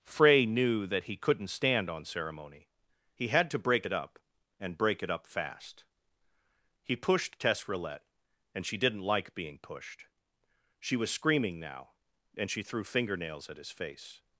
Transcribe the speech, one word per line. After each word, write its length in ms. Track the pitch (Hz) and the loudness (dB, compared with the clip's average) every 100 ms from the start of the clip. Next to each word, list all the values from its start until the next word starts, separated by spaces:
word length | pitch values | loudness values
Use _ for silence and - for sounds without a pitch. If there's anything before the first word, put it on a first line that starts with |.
Frey 420 | - - 151 143 | -12 8 10 10
knew 400 | 117 113 127 110 95 | 6 4 2 2 0
that 180 | 95 | -2
he 100 | - | -2
couldn't 320 | 98 - 110 98 | -2 0 0 -2
stand 420 | - 135 120 90 | -2 2 2 0
on 160 | 80 | -6
ceremony. 640 | 82 87 80 78 73 73 _ _ _ _ _ | -6 -6 -6 -6 -12 -16 _ _ _ _ _
He 160 | _ 120 | _ 2
had 220 | 147 175 | 2 2
to 80 | 123 | 0
break 280 | 123 120 | 2 2
it 80 | - | 2
up 260 | 92 69 - _ _ _ _ | -4 -4 -16 _ _ _ _
and 180 | 95 82 | -8 0
break 260 | 107 101 | 0 2
it 80 | 90 | -2
up 160 | 85 - | -4 -4
fast. 580 | - 73 - - - _ _ _ _ _ _ _ _ _ _ | -6 -6 -8 -16 -20 _ _ _ _ _ _ _ _ _ _
He 120 | - | -6
pushed 440 | 120 - 185 - - | -2 2 2 0 -2
Tess 260 | 120 107 - | 0 0 -2
Rillette 380 | 95 82 71 _ _ _ _ _ 95 | -4 -4 -8 _ _ _ _ _ -8
and 80 | |
she 140 | 90 107 | -6 0
didn't 220 | 127 107 | 0 0
like 340 | 95 104 - | 0 0 0
being 240 | - 80 71 | -10 -10 -10
pushed. 480 | - 69 - - - _ _ _ _ _ _ _ | -14 -12 -12 -18 -20 _ _ _ _ _ _ _
She 160 | - 123 | -4 0
was 140 | 113 | 0
screaming 480 | - 156 151 110 82 | 0 2 2 0 -4
now, 320 | 80 65 67 _ _ _ _ | -10 -12 -16 _ _ _ _
and 160 | - 101 | -6 -4
she 140 | - | -4
threw 220 | 98 117 101 | -4 -6 0
fingernails 640 | 123 117 95 82 76 - | -2 0 -4 -4 -8 -12
at 80 | 76 | -14
his 120 | 73 | -14
face. 520 | - 78 71 - - _ | -8 -8 -8 -16 -18 _